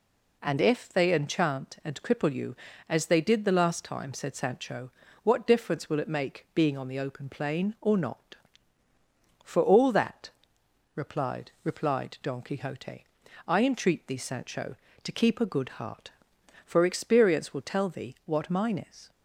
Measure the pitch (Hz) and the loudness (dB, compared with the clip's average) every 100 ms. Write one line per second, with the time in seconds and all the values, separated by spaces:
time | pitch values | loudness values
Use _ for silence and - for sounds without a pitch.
0 | _ _ _ _ - - 202 247 - 185 | _ _ _ _ -2 2 4 2 0 2
1 | 175 160 147 - 165 135 - - 151 139 | 4 2 0 0 0 0 -8 -12 -10 -10
2 | - 233 165 127 120 120 - - - 160 | -2 0 0 -2 -8 -10 -18 -20 -2 -2
3 | - 165 156 220 208 185 175 170 - 123 | 4 2 4 2 4 4 2 0 -8 -10
4 | 135 127 143 - 131 117 - 123 127 _ | -8 -8 -10 -6 -6 -6 -10 -10 -12 _
5 | - _ 208 254 - 233 - 156 - 151 | -20 _ 0 0 4 2 2 -6 -2 -4
6 | 151 151 135 - _ - 156 139 127 135 | -2 -4 -4 -8 _ 2 2 2 -6 -6
7 | 135 - 139 - 147 160 196 - 214 208 | -6 -8 -14 -6 -4 -2 -2 -2 0 2
8 | 131 - _ - _ _ _ _ _ _ | 0 -6 _ -20 _ _ _ _ _ _
9 | _ _ _ _ - 180 165 202 269 196 | _ _ _ _ -2 0 6 6 6 2
10 | 117 - - _ _ _ _ _ _ - | -2 -8 -20 _ _ _ _ _ _ -12
11 | 143 156 127 123 123 _ 160 - 151 131 | -6 -4 -4 -6 -12 _ -8 -4 -2 -2
12 | 123 - 147 123 - 135 139 131 - 127 | -4 -10 -8 -8 -8 -8 -8 -10 -14 -16
13 | _ _ _ - - 175 262 247 190 151 | _ _ _ -16 -2 2 2 2 0 0
14 | - 131 - 123 - - - 135 _ _ | -4 -8 -6 -8 -8 -8 -8 -12 _ _
15 | - - 233 - 226 143 127 - 110 113 | -10 0 0 2 -2 -2 -4 -8 -12 -12
16 | - _ _ _ _ - _ 170 180 175 | -20 _ _ _ _ -20 _ 2 2 0
17 | - 226 208 151 - 143 - 196 196 139 | 4 6 6 4 -2 -10 -4 -2 -2 -4
18 | 110 - - 151 165 185 226 175 - - | -12 -12 -2 -2 0 -2 0 -4 -6 -20
19 | - _ | -20 _